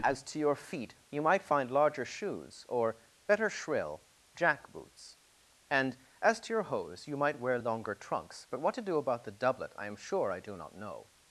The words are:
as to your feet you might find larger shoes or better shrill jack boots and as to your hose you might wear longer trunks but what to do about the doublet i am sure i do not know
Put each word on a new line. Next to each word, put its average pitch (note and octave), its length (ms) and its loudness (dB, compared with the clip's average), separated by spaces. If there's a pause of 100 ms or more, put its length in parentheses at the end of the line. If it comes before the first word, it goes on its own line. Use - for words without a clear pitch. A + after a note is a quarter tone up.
as C3 200 2
to - 160 -8
your D3 160 4
feet - 400 -8 (160)
you D3 100 -2
might F3+ 220 4
find C#3 260 2
larger C#3+ 360 4
shoes G2 640 -8
or A2+ 300 2 (280)
better G#3 240 4
shrill F2+ 520 -2 (320)
jack D#3+ 380 2
boots - 460 -18 (520)
and C3 280 2 (240)
as A3 180 4
to - 140 -6
your G#3+ 100 0
hose F#2 420 -6
you D3 100 -6
might C#3+ 240 0
wear B2 180 0
longer A2+ 380 -2
trunks - 560 -8
but B2+ 100 -6
what F3+ 140 0
to B3+ 60 -6
do F#3+ 160 -2
about B2 260 0
the - 80 -10
doublet B2+ 460 0
i G2+ 100 -8
am G#2 100 -8
sure D3+ 340 -2
i F2+ 80 -4
do G2 160 -10
not D#2 200 -12
know F2 320 -12 (240)